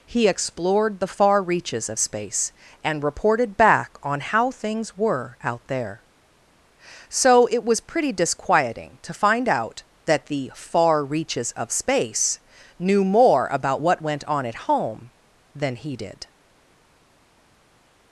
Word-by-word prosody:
He 235 -2 +2
explored 195 +3 0
the 195 - -2
far 200 +1 +3
reaches 175 - -3
of 110 - -6
space 105 -2 -1 0.3
and 150 -1 -2
reported 215 - 0
back 220 -2 +5
on 145 0 -4
how 225 - +1
things 220 -3 -7
were 200 - -2
out 120 0 -6
there. 120 -7 -7 1.0
So 245 -2 +7
it 235 -1 -1
was 230 -2 +2
pretty 325 -5 -3
disquieting 130 - 0
to 170 - -12
find 220 +4 +2
out - - -2 0.2
that 155 -3 +1
the 140 -4 -6
"far 165 -4 +2
reaches 145 -4 -4
of - - -8
space" - - +1 0.4
knew 195 +2 +2
more 225 +6 +5
about 135 0 -2
what 170 +1 +1
went 150 -2 -5
on 145 -3 -2
at 115 - -9
home 125 - -2 0.4
than 140 -4 -4
he 150 +1 -9
did. 110 -5 -13
170 Hz, 135 wpm, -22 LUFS, 140-215 Hz, 1.0 s, So